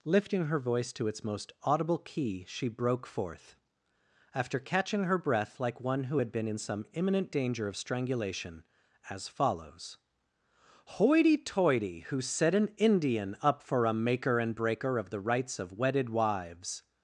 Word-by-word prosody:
Lifting 195 0 +2
her 160 +1 +1
voice 120 -1 -1
to 115 - -3
its 110 0 -5
most 105 -2 -6
audible 160 +4 +2
key, 110 - -5
she 130 - -4
broke 120 +2 -1
forth, - - -8 0.8
after - - -2
catching 190 +3 0
her 190 0 +3
breath 110 -8 -1
like 120 -3 -2
one 130 +2 -1
who 145 +3 0
had 115 -5 0
been 110 -1 -2
in 110 0 -3
some 105 0 -5
imminent 190 +3 +1
danger 125 -7 -1
of 100 - -7
strangulation, 105 -10 -4 0.5
as - - -7
follows, - - -3 0.9
"Hoity 315 - +6
toity; 125 - +1
who 135 -3 -2
set 145 +7 +2
an 205 0 +4
Indian 140 - +3
up 145 -1 +3
for 130 -5 +1
a 115 - +4
maker 120 +2 +2
and 115 -1 -1
breaker 115 +3 0
of 105 -5 -5
the 105 - -5
rights 120 +3 -1
of 95 +1 -8
wedded 130 0 +2
wives! 100 -6 -2
125 Hz, 160 wpm, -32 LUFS, 110-155 Hz, 0.9 s, Hoity